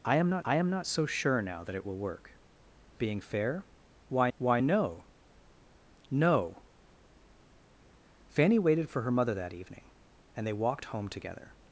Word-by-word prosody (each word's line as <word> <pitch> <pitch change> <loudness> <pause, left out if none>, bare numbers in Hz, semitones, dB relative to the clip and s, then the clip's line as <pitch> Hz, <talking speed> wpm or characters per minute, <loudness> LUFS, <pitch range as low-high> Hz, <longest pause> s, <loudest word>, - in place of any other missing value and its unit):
"I - - +3
am 175 +3 +4
not 180 -1 -1
I 140 - +2
am 180 +2 +2
not 185 -2 -2
so 160 -1 +1
sure 130 -4 +1
now 90 -3 -7
that 95 - -8
it 95 - -6
will 95 -2 -7
work. 100 -1 -8 0.6
Being 105 -3 -3
fair! 110 - -3 0.4
Why 130 -1 +3
why, 125 -1 +3
no! 135 - +1 1.1
No!" 145 - +3 1.7
Fanny 190 +10 +5
waited 160 -4 +3
for 130 - -3
her 125 - -1
mother 125 -2 +2
that 90 -3 -6
evening, 90 +2 -16 0.4
and 110 - -6
they 110 - -2
walked 115 +6 -1
home 105 -2 -7
together. - - -12
125 Hz, 160 wpm, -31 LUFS, 100-160 Hz, 1.7 s, Fanny